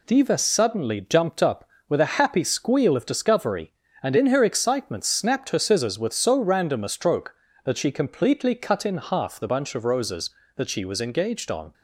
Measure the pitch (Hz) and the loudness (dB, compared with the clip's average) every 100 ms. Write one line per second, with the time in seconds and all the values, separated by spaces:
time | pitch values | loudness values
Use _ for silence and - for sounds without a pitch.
0 | - 254 269 180 - - 233 226 123 104 | 2 2 4 2 2 2 2 0 -2 -4
1 | 92 160 165 - 156 104 - _ _ 147 | 2 2 2 0 0 0 -12 _ _ 2
2 | 147 - 285 190 147 - - 269 226 127 | 2 4 2 2 0 -4 0 4 4 2
3 | - - - 214 120 92 80 _ _ _ | -2 -2 2 2 2 -4 -8 _ _ _
4 | 135 135 269 269 214 - - 269 - 101 | 0 2 4 4 2 2 0 -2 -4 -6
5 | - - 214 269 - 160 - 202 113 95 | -4 -2 -2 -2 -2 -2 2 2 0 -4
6 | 113 - 226 269 190 190 170 127 101 - | -4 0 2 2 2 0 0 -2 -4 -2
7 | 175 117 - _ _ _ - 127 - - | 0 0 -4 _ _ _ -6 -2 -2 -2
8 | 139 - 226 285 247 - - 202 214 180 | -6 0 0 2 0 -4 -2 -2 -2 -6
9 | - 180 98 - 107 131 143 123 117 127 | -4 -4 -4 -6 -4 -2 -2 -4 -2 -2
10 | 101 87 - _ _ - 127 - 92 98 | -2 -6 -10 _ _ -8 -6 -4 -6 -6
11 | 117 123 202 233 - 85 78 _ | -4 -4 -4 -6 -6 -8 -10 _